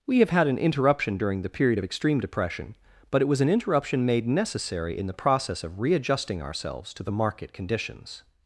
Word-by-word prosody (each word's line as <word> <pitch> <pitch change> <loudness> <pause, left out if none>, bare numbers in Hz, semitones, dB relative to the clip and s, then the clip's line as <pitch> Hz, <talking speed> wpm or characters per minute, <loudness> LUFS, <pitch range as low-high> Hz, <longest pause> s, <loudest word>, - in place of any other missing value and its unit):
We 255 -3 +4
have 225 -6 +6
had 170 -3 +5
an 130 -3 +1
interruption 140 -8 +2
during 95 -1 -2
the 95 - -5
period 115 +2 +2
of 95 - -2
extreme 140 +9 0
depression - - -5 0.3
but 135 - +3
it 135 - +4
was 140 -1 +2
an 140 +1 +4
interruption 145 - +1
made 120 -1 +1
necessary 105 - -2
in 100 - -4
the 95 - -6
process 135 -6 0
of 85 +3 -10
readjusting 135 - 0
ourselves 70 -3 -8
to - - -11
the - - -4
market 105 -1 -3
conditions. 100 +3 -6
125 Hz, 200 wpm, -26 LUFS, 95-145 Hz, 0.3 s, have